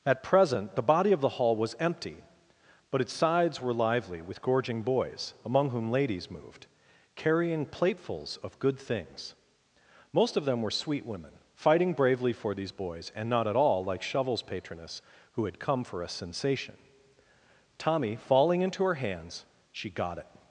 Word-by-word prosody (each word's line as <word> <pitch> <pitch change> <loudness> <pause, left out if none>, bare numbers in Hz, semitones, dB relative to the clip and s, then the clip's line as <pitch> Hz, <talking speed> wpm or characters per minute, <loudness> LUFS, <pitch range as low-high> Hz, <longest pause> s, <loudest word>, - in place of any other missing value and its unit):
At 130 -1 +2
present 180 - +4
the - - +1
body 175 +7 +5
of 190 - +4
the 135 - +1
hall 115 -3 +3
was 115 +1 -2
empty, 170 +1 -2 0.7
but 135 - +1
its 130 - -4
sides 165 +1 +2
were 125 -1 -1
lively 115 -7 0
with 95 +3 -12
gorging 130 -3 0
boys, 130 +3 -2
among 135 +5 +3
whom 115 -2 -3
ladies 125 -10 0
moved, - - -16 0.5
carrying 160 -2 +1
platefuls 175 - -3
of - - -11
good 135 0 0
things. 120 - -7 0.8
Most 230 +2 +3
of - - 0
them 125 -4 0
were 105 - -3
sweet 145 -3 -2
women, 95 -11 -10 0.2
fighting 175 +3 +4
bravely 125 -4 +3
for 100 - -4
these 95 -1 -7
boys, 90 -4 -8
and 110 +2 -5
not 115 -2 +2
at 105 - -1
all 95 - +4
like 95 -1 -4
Shovel's 130 -4 -1
patroness, 85 -3 -10 0.3
who - - -1
had - - -8
come 135 -3 0
for 90 - -8
a 85 - -7
sensation. 115 +8 -3 1.0
Tommy 155 -9 0
falling 140 +9 +4
into 185 0 0
her 185 -1 +2
hands, 90 - -7 0.3
she - - -8
got 85 -1 -4
it. - - -14
125 Hz, 170 wpm, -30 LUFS, 105-155 Hz, 1.0 s, body